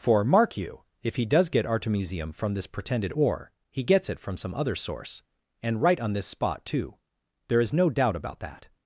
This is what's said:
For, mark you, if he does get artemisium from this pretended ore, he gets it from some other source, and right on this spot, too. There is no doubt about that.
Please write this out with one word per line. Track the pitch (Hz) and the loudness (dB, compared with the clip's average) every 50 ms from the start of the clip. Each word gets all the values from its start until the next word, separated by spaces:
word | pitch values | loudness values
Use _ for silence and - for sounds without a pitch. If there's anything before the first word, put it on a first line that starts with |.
For, | - 123 110 104 104 | 4 4 4 4 4
mark | 120 170 208 233 - - | 4 4 4 4 2 -2
you, | 107 90 76 71 - _ _ _ _ - | -8 -8 -8 -10 -16 _ _ _ _ -6
if | 117 - | -4 -2
he | - 120 | -2 0
does | 107 135 165 185 160 | 2 4 2 2 4
get | - 120 104 | 2 0 2
artemisium | 117 113 110 - 110 104 101 95 82 92 85 78 80 | 2 -2 0 0 0 0 0 0 -2 -4 -4 -6 -6
from | 80 - 110 104 101 | -6 -4 -4 -2 -2
this | 98 - | -2 -4
pretended | - - - - - 127 117 101 87 - | -6 -8 -10 -4 -2 -2 -2 -2 -2 0
ore, | 151 151 123 82 76 - - _ _ _ _ | 2 2 2 2 -2 -8 -18 _ _ _ _
he | _ 135 123 | _ -6 2
gets | 120 190 190 - - | 2 2 2 2 -2
it | 87 | -6
from | - - 101 92 | -6 -6 -6 -6
some | - - 95 87 | -4 -4 -4 -2
other | - 147 135 90 | -2 -2 -2 -2
source, | - - - 76 58 - - - - _ _ _ _ _ _ _ _ | -4 -4 -6 -6 -8 -8 -12 -14 -14 _ _ _ _ _ _ _ _
and | - 117 113 107 | -4 -4 -2 2
right | 113 - - - | 2 2 2 2
on | 117 107 101 | 0 -2 0
this | 101 98 | 0 0
spot, | - - _ 117 98 76 - _ | -2 -2 _ -2 -2 -2 -4 _
too. | - - 135 87 64 - _ _ _ _ _ _ _ _ _ _ - | -4 -4 -2 -4 -4 -10 _ _ _ _ _ _ _ _ _ _ 2
There | 120 117 | 2 2
is | 117 110 | 2 4
no | 143 165 185 165 | 2 2 2 2
doubt | 117 135 131 113 90 | 2 2 2 2 0
about | 80 - - - _ | -2 -6 -8 -10 _
that. | - 76 65 - - - _ _ _ | -12 -12 -12 -16 -20 -20 _ _ _